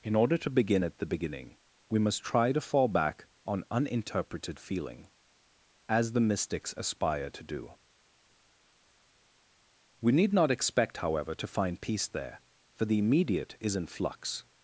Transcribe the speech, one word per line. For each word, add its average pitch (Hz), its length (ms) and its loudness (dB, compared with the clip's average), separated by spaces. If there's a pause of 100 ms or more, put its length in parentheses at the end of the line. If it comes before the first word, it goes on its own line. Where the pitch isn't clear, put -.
In 107 120 0
order 120 200 6
to 156 140 -2
begin 101 340 4
at 85 180 -4
the - 60 -2
beginning 73 520 -6 (320)
we 110 100 2
must 104 240 0
try 123 300 2
to 147 80 0
fall 135 260 2
back 80 380 0 (200)
on 101 240 -2
uninterpreted 107 880 -4
feeling, 76 500 -6 (800)
as 113 240 0
the 120 60 4
mystics 101 580 0
aspire 76 540 -2
to - 120 -16
do. 69 280 -10 (2250)
We 117 120 4
need 190 200 4
not 165 200 4
expect, - 460 0
however, 80 360 -2
to - 140 -6
find 90 340 -2
peace 107 240 -2
there, - 360 -10 (340)
for 113 100 -2
the 107 140 2
immediate 110 600 0
is 104 160 -2
in 87 120 -2
flux. - 580 -6 (180)